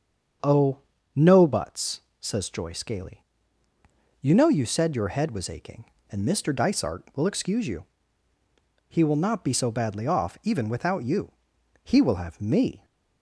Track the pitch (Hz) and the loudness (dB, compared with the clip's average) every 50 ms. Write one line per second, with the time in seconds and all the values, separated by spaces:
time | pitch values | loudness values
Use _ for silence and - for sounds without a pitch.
0 | _ _ _ _ _ _ _ _ - 143 143 143 143 139 135 - _ _ _ _ | _ _ _ _ _ _ _ _ 0 2 4 4 2 2 -2 -6 _ _ _ _
1 | _ _ _ 135 156 170 190 190 175 147 113 101 76 - _ - - - - - | _ _ _ 4 6 8 10 8 8 6 4 -2 -4 -4 _ -10 -8 -8 -8 -10
2 | _ _ _ _ - - - 104 92 - - - 87 82 87 - - - 113 92 | _ _ _ _ -10 -6 -4 -4 -6 -6 -8 -8 -8 -8 -10 -12 -8 -8 -8 -8
3 | 92 85 - _ _ _ _ _ _ _ _ _ _ _ _ _ _ _ _ _ | -8 -12 -16 _ _ _ _ _ _ _ _ _ _ _ _ _ _ _ _ _
4 | _ _ _ _ - 131 165 226 302 339 262 156 120 - - - 165 170 147 117 | _ _ _ _ 0 4 6 6 6 6 4 2 0 -2 0 0 0 0 0 -2
5 | 104 98 - 139 151 156 113 98 87 - 82 76 _ - 82 - 113 _ _ _ | -2 -2 0 -2 -4 -2 -4 -8 -8 -8 -10 -12 _ -18 -18 -18 -20 _ _ _
6 | _ _ - 98 98 127 196 - - - 139 - 120 185 202 - - 78 82 - | _ _ -6 -4 -2 -2 -2 -2 -2 -4 -2 0 -2 -2 -2 -4 -4 -6 -6 -8
7 | - - _ - 156 196 202 - - - 196 247 220 135 90 73 - _ _ _ | -14 -12 _ -4 -4 -2 -4 -4 -4 -4 -4 -2 -4 -6 -8 -10 -12 _ _ _
8 | _ _ _ _ _ _ _ _ _ _ _ _ _ _ _ _ _ _ - 170 | _ _ _ _ _ _ _ _ _ _ _ _ _ _ _ _ _ _ 0 2
9 | 160 147 151 147 175 208 233 - _ 139 123 - 135 120 113 123 113 110 101 104 | 2 2 2 0 0 0 -2 -2 _ -2 -2 0 -2 -2 -2 -2 -2 -2 -4 -4
10 | 113 143 180 139 87 87 - - _ 208 233 160 113 107 120 120 - 170 196 170 | -4 -2 -2 -2 -2 -4 -8 -8 _ -4 -2 -2 -2 -4 -4 -4 -2 -4 -4 -4
11 | 127 117 165 208 - - _ _ _ _ _ _ _ _ _ _ _ - - 277 | -4 -4 -4 -4 -4 -8 _ _ _ _ _ _ _ _ _ _ _ 2 4 4
12 | 262 143 101 92 87 85 - _ 101 104 139 220 262 - - - _ _ _ _ | 4 4 2 0 -4 -10 -8 _ -2 0 2 2 0 0 -4 -10 _ _ _ _
13 | _ _ _ _ | _ _ _ _